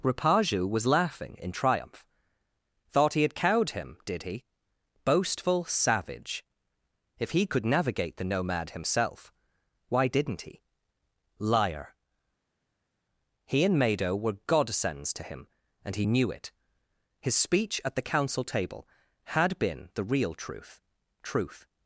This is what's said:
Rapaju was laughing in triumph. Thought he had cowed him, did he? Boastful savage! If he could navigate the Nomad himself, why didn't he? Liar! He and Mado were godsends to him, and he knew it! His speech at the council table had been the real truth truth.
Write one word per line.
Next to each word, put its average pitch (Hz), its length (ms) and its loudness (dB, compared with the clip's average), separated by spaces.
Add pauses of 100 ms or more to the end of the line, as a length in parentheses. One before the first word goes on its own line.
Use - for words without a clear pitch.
Rapaju 135 640 2
was 110 200 0
laughing 151 520 0
in 90 120 -6
triumph. 92 560 -2 (840)
Thought 151 240 4
he 151 80 4
had 151 140 2
cowed 202 360 2
him, 76 320 -8
did 87 200 -6
he? 95 200 -6 (640)
Boastful 180 600 2
savage! - 760 -2 (760)
If 117 120 -2
he 185 140 4
could 127 200 0
navigate 117 520 0
the 95 60 -6
Nomad 92 480 -2
himself, - 600 -2 (580)
why 127 180 2
didn't 135 340 -2
he? - 220 -16 (720)
Liar! 104 580 0 (1500)
He 135 160 2
and 190 160 4
Mado 98 380 2
were 104 220 -2 (100)
godsends 107 680 0
to - 80 -10
him, 67 240 -12 (380)
and 98 100 -6
he 104 120 0
knew 117 260 2
it! - 220 -12 (680)
His - 160 -2
speech - 480 0
at 135 120 -4
the - 120 -4
council 139 360 0
table 98 440 -4 (380)
had 175 320 0
been 76 360 -4
the 104 100 -2
real 107 300 0
truth - 460 -14 (420)
truth. - 440 -4 (200)